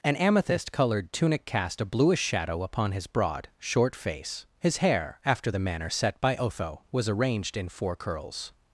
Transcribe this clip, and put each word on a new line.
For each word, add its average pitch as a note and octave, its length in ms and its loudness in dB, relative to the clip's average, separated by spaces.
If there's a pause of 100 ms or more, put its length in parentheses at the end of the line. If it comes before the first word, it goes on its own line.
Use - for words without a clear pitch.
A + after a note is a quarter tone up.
An D3 120 4
amethyst F3+ 560 2
colored G#2+ 420 0
tunic D#3+ 320 2
cast F#2 340 -2
a G#2+ 60 0
bluish C#3 340 4
shadow E2+ 440 -2
upon G2+ 280 -2
his G2 140 -4
broad, E2 440 -2 (100)
short - 360 2
face. - 520 -8 (100)
His E3+ 200 0
hair, G#2 480 0
after B2+ 260 0
the G2+ 100 -2
manner E2 300 -2
set - 320 -2
by C3 160 2
Otho, F#2+ 520 -4
was A#2 200 0
arranged A2 480 0
in F#2 100 -4
four F2+ 300 -4
curls. - 560 -8 (200)